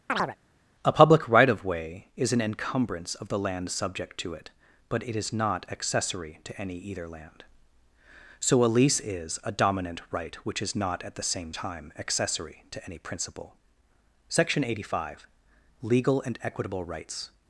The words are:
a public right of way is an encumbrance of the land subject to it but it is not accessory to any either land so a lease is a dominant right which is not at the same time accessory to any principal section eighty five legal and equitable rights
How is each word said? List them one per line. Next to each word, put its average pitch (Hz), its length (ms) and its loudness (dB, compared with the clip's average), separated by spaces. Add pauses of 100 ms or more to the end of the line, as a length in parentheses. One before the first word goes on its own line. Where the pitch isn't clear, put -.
(840)
a 135 80 6
public 156 360 8
right 120 220 10
of 101 140 0
way 85 500 -6
is 120 180 0
an 117 80 4
encumbrance 107 760 -2
of 107 140 -12
the 107 80 -2
land 92 340 -2
subject 92 460 -4
to 85 160 -6
it - 180 -14 (360)
but 117 140 -2
it 117 140 -6
is 104 160 -2
not 107 380 0
accessory 90 760 -4
to - 160 -12
any 92 180 -6
either 90 300 -8
land 80 360 -16 (920)
so 123 260 6
a 117 60 6
lease 127 300 6
is 87 420 -8
a 117 80 -4
dominant 95 520 0 (100)
right 85 240 -6 (100)
which - 160 -4
is 101 140 -4
not 92 260 -2
at 104 140 -12
the 98 80 -8
same 82 280 -6
time 80 480 -10
accessory - 760 -6
to - 140 -12
any 85 120 -12
principal - 580 -10 (720)
section 160 360 2
eighty 104 340 -4
five 76 280 -8 (560)
legal 127 400 2
and 117 200 -6
equitable 101 420 -4
rights - 460 -10 (200)